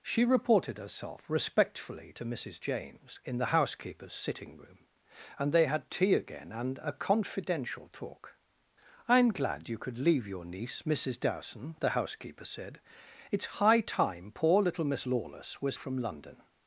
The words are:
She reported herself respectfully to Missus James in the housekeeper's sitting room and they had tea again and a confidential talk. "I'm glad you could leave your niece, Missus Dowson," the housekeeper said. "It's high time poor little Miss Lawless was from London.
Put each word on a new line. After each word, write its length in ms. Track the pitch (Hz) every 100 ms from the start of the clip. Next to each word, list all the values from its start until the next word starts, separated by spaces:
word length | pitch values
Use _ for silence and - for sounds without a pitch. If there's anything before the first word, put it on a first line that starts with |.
She 240 | - -
reported 520 | 240 254 - 208 - 110
herself 520 | 101 - - - -
respectfully 800 | 151 - - 196 - - 87 85
to 120 | -
Missus 340 | 117 120 104 87
James 600 | - 123 71 - - -
in 140 | - 123
the 100 | 127
housekeeper's 640 | 160 131 - - - 95
sitting 440 | - - - - 76
room 300 | - 95 _ _ _ - - -
and 140 | 143
they 140 | 165
had 260 | 143 156 -
tea 220 | - 202
again 380 | 156 - 73 78
and 280 | 110 127 135
a 120 | 160
confidential 960 | - - 220 - - 165 165 127 - -
talk. 460 | - - - - _ _ _ _ _ - - -
"I'm 220 | 247 247
glad 400 | 185 123 73 -
you 80 | 113
could 220 | - 117
leave 280 | 151 151 101
your 180 | 92
niece, 420 | 87 92 120 - 151
Missus 320 | 151 135 120
Dowson," 560 | 127 85 - 110 147 160
the 100 | 135
housekeeper 540 | 87 85 - - -
said. 360 | - - 95 143 _ - - - -
"It's 300 | 202 - -
high 220 | 208 233
time 500 | - - 131 87 98
poor 320 | - 160 190
little 220 | 185 170
Miss 220 | 151 139 123
Lawless 560 | 123 78 76 - -
was 160 | 139 -
from 240 | - 131
London. 420 | 117 76 69 - _ _